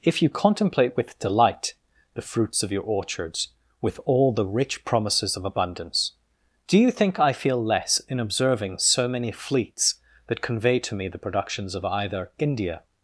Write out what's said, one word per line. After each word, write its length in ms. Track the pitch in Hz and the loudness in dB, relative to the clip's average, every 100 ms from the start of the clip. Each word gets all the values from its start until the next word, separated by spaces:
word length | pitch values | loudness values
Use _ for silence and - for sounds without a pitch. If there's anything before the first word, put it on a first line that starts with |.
If 180 | - - | 2 4
you 80 | 151 | 0
contemplate 680 | - 208 202 202 - 127 - | 4 2 4 0 2 2 2
with 220 | - - | -4 -6
delight 560 | 104 104 113 - - - _ _ _ | 0 4 4 2 -10 -10 _ _ _
the 80 | - | -12
fruits 400 | - 117 110 - | -4 0 0 0
of 80 | 98 | -2
your 100 | 98 | -4
orchards, 680 | 110 101 92 - 85 - - _ _ _ | -2 -4 -4 -8 -6 -6 -8 _ _ _
with 180 | 110 - | -4 -2
all 260 | - 127 135 | 0 4 4
the 160 | 113 98 | 2 -2
rich 380 | 107 139 - - | -2 -2 -6 0
promises 500 | 117 104 - 98 - | 0 2 -2 -2 -4
of 80 | |
abundance, 680 | 95 - 90 87 85 - - _ _ _ _ _ - | -4 -2 -4 -4 -6 -4 -4 _ _ _ _ _ 2
do 100 | 185 | 4
you 120 | 247 | 4
think 300 | - 202 185 | 4 0 2
I 140 | 147 | 0
feel 280 | 127 139 127 | 2 0 0
less 380 | 110 98 - - - | 2 0 0 -4 -2
in 100 | 127 | -4
observing 600 | 110 - 131 120 98 90 | -2 0 2 0 -2 -2
so 300 | - - 123 | 0 2 0
many 220 | 127 120 | -2 -4
fleets 680 | - - 135 107 - - - _ _ - | -6 0 0 0 0 -2 -2 _ _ -6
that 120 | - | -6
convey 400 | - 113 120 123 | -2 0 2 2
to 140 | - | -2
me 140 | 101 95 | -6 -6
the 100 | - | -6
productions 580 | 104 98 - - 98 92 | -4 -2 -2 -8 -8 -6
of 80 | |
either 460 | 92 101 101 95 90 - | -4 -2 -4 -6 -8 -4
India? 440 | 151 127 92 82 _ _ | -2 0 -4 -6 _ _